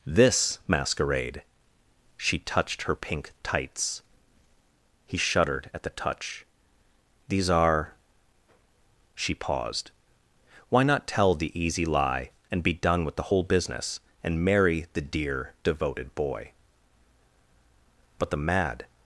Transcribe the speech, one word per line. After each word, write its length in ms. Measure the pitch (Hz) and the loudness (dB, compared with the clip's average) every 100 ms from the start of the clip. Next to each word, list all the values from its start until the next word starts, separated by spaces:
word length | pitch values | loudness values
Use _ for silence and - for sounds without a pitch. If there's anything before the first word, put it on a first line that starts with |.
"This 520 | - 82 127 - - - - | 2 6 6 6 -2 -4 -2
masquerade?" 760 | 78 67 - 71 67 62 - _ _ _ _ _ _ _ - | -2 0 -2 0 0 -4 -10 _ _ _ _ _ _ _ -6
She 220 | - - | -4 -4
touched 440 | - - - - | 0 0 0 -4
her 120 | - | -4
pink 400 | 80 - 76 - _ | -4 -4 -6 -8 _
tights 580 | - 76 67 - - - _ _ _ _ _ _ _ _ _ _ | -4 -4 -4 -6 -6 -6 _ _ _ _ _ _ _ _ _ _
he 120 | _ 87 | _ -4
shuddered 520 | - 92 82 67 - | 0 2 2 0 -8
at 100 | - | -10
the 60 | - | -8
touch. 560 | - - 67 - - - _ _ _ _ _ _ _ - | -6 -6 -6 -10 -14 -20 _ _ _ _ _ _ _ -2
"These 220 | 98 92 | 0 2
are" 480 | 85 82 78 76 - _ _ _ _ _ _ _ _ _ _ _ | 4 4 4 -2 -12 _ _ _ _ _ _ _ _ _ _ _
She 200 | - - | -8 -6
paused. 560 | 80 - 69 57 - - _ _ _ _ _ _ - _ | -4 -4 -4 -4 -8 -10 _ _ _ _ _ _ -20 _
Why 160 | 123 | 4
not 240 | 135 143 - | 4 0 -2
tell 260 | - 98 | 4 4
the 160 | 80 78 | 4 -2
easy 320 | 87 85 85 | -2 -2 0
lie 460 | 82 73 67 65 - _ _ | 0 2 2 -2 -6 _ _
and 140 | 90 | -2
be 120 | 87 | -2
done 280 | 80 87 87 | 0 2 2
with 140 | 78 - | 0 -4
the 180 | - | 0
whole 100 | 98 | 0
business, 580 | 87 90 - 60 - - _ _ | 2 0 0 -8 -8 -12 _ _
and 220 | 90 82 | -4 0
marry 400 | 90 101 95 80 76 | 2 4 4 2 -4
the 80 | 87 | -8
dear, 540 | 71 78 71 67 - - | -4 -4 -4 -6 -8 -4
devoted 500 | - 76 73 67 67 | -2 0 -4 -4 -10
boy? 400 | - 71 55 - _ _ _ _ _ _ _ _ _ _ _ _ _ _ _ _ _ | -4 -4 -4 -10 _ _ _ _ _ _ _ _ _ _ _ _ _ _ _ _ _
But 100 | - | -4
the 80 | 76 | -2
mad 480 | 76 92 80 57 - _ | 2 2 0 -4 -16 _